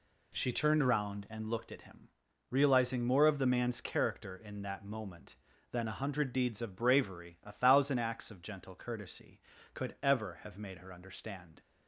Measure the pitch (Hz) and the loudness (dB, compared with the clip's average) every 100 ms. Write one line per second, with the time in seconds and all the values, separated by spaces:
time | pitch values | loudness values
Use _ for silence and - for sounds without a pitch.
0 | _ _ _ - 127 - 151 151 131 110 | _ _ _ -4 -2 0 2 4 4 2
1 | 104 101 101 110 110 113 - 92 - - | 0 -6 -8 -6 -2 -2 -4 -14 -14 -20
2 | - _ _ _ _ 131 143 131 127 127 | -20 _ _ _ _ 4 6 6 4 0
3 | 120 135 151 143 127 123 123 120 - 160 | 2 6 6 6 2 4 2 -2 -4 0
4 | 123 - 101 92 107 101 101 95 101 110 | 0 -2 -10 -10 -8 -6 -6 -6 -6 -6
5 | 107 85 69 - _ _ _ 120 113 101 | -6 -10 -16 -20 _ _ _ -4 -2 -2
6 | 139 143 135 123 123 107 110 92 120 135 | -4 -2 -2 0 -2 -2 -8 0 4 4
7 | 107 87 87 85 104 - 127 143 131 127 | 2 -8 -14 -14 -16 2 6 6 4 0
8 | 117 113 - 95 85 95 95 92 - 113 | -2 -6 -10 -12 -10 -10 -10 -10 -8 -6
9 | 95 - - 95 _ - - - 127 - | -8 -12 -16 -20 _ -20 -18 -8 -8 -2
10 | 139 131 101 85 107 98 101 92 92 90 | 2 2 0 -8 -12 -8 -8 -8 -12 -12
11 | 92 - 110 95 87 80 _ _ | -12 -10 -10 -10 -14 -20 _ _